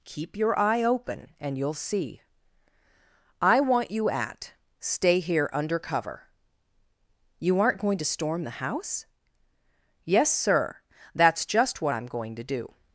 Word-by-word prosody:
Keep 155 Hz, +6 st, -10 dB
your 220 Hz, +2 st, +1 dB
eye 220 Hz, +3 st, +3 dB
open 240 Hz, -8 st, -2 dB
and 140 Hz, -2 st, -5 dB
you'll 140 Hz, +3 st, -2 dB
see. 200 Hz, +6 st, -4 dB, 1.2 s
I 255 Hz, -, +7 dB
want 250 Hz, -3 st, +2 dB
you 220 Hz, 0 st, 0 dB
at -, -, -5 dB, 0.3 s
stay 180 Hz, -1 st, +3 dB
here 165 Hz, -4 st, 0 dB
under 155 Hz, +4 st, -1 dB
cover."" -, -, -6 dB, 1.1 s
You 185 Hz, +2 st, +2 dB
aren't 205 Hz, -2 st, +3 dB
going 200 Hz, -1 st, +1 dB
to 155 Hz, -, -5 dB
storm 160 Hz, +3 st, -1 dB
the -, -, -9 dB
house?" 315 Hz, +8 st, -4 dB, 1.0 s
"Yes, -, -, +4 dB
sir, -, -, +2 dB, 0.4 s
that's 165 Hz, 0 st, +5 dB
just 240 Hz, +4 st, +1 dB
what 145 Hz, -5 st, 0 dB
I'm 120 Hz, -2 st, -4 dB
going 115 Hz, -2 st, -7 dB
to 115 Hz, -, -9 dB
do." 130 Hz, -3 st, -6 dB
170 Hz, 145 wpm, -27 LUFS, 145-220 Hz, 1.2 s, I